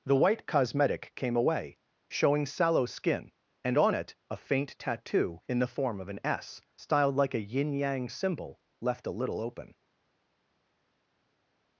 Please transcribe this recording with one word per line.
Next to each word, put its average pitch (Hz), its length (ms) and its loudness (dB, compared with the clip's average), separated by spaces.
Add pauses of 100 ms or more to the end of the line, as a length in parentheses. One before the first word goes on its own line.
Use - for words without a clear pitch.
The 135 120 4
white 165 320 2
cosmetic 135 680 2
came 120 200 -2
away, 120 420 0 (320)
showing 147 380 2
sallow 160 400 2
skin - 440 -2 (320)
and 127 140 2
on 180 180 4
it 90 220 -4 (140)
a 110 60 -4
faint 135 420 -4
tattoo 117 680 -2
in 123 120 0
the 123 80 2
form 123 340 -4
of 90 80 -8
an 101 160 -8
"S" - 360 -4 (140)
styled 143 400 0
like 139 200 2
a 117 40 0
yin 131 340 -2
yang 139 360 -2
symbol 113 500 -6 (220)
left 120 260 -2
a - 40 -2
little 101 280 -2
open. 113 360 -8 (2000)